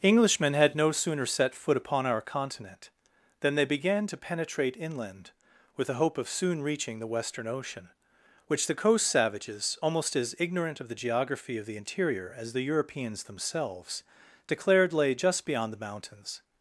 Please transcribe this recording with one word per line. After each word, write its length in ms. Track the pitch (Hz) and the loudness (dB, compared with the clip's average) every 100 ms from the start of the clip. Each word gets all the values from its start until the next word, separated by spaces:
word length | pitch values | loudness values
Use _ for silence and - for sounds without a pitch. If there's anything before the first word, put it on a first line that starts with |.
Englishmen 520 | 196 226 214 - 151 | 8 8 6 4 2
had 180 | 143 147 | 6 4
no 180 | 143 156 | 6 2
sooner 360 | 151 175 151 123 | 2 -2 -2 -2
set 260 | - 131 | 2 0
foot 240 | - - 131 | 0 0 0
upon 300 | - 139 131 | 2 -2 0
our 140 | 113 | -2
continent, 680 | - 143 139 - 98 95 - _ _ _ _ _ | -2 -6 -6 -8 -16 -18 -20 _ _ _ _ _
than 120 | 147 | 0
they 120 | 147 | 2
began 420 | 143 147 175 202 208 | 2 2 2 0 -2
to 100 | 156 | -8
penetrate 580 | - 170 156 - 131 | -6 -4 -4 -2 -2
inland 540 | - 160 147 104 95 90 _ _ _ _ - | -2 -8 -6 -8 -10 -20 _ _ _ _ -4
with 100 | 131 | -2
the 60 | |
hope 240 | 127 160 - | 2 0 0
of 100 | 120 | -6
soon 360 | - 185 165 | -2 -2 -2
reaching 340 | 143 151 - 113 | -4 -4 -6 -8
the 100 | 113 | -4
Western 380 | 113 113 - | -4 -4 -8
Ocean, 440 | 113 131 123 - 90 _ _ _ _ _ _ | -6 -6 -8 -12 -16 _ _ _ _ _ _
which 180 | 147 | 0
the 80 | - | 0
coast 320 | 151 214 220 | 2 4 4
savages, 720 | - 139 110 101 - 104 - - | 4 4 2 -2 -10 -6 -6 0
almost 320 | 156 165 - | 0 0 0
as 220 | 139 120 - | -2 -2 -4
ignorant 400 | 170 180 165 143 | -4 -2 -4 -6
of 80 | 120 | -10
the 80 | |
geography 640 | 110 120 117 135 135 - 113 | -6 -2 0 0 -4 -6 -8
of 80 | |
the 120 | 104 | -6
interior 580 | 104 101 - 175 104 113 120 | -10 -8 -2 0 0 -4 -10
as 160 | 113 | -6
the 80 | 123 | -4
Europeans 640 | 135 156 147 143 120 104 | 0 0 0 -6 -8 -8
themselves, 800 | - 98 - 165 131 92 - - _ _ - _ - | -12 -8 -6 -4 -4 -6 -12 -14 _ _ -20 _ -4
declared 460 | 156 - 190 185 | -2 6 6 6
lay 220 | 160 143 | 4 2
just 320 | 123 185 180 - | 4 2 0 -2
beyond 260 | 131 110 | -2 -2
the 120 | 107 | -4
mountains. 580 | 107 104 - 104 98 - _ _ | -10 -10 -12 -16 -14 -14 _ _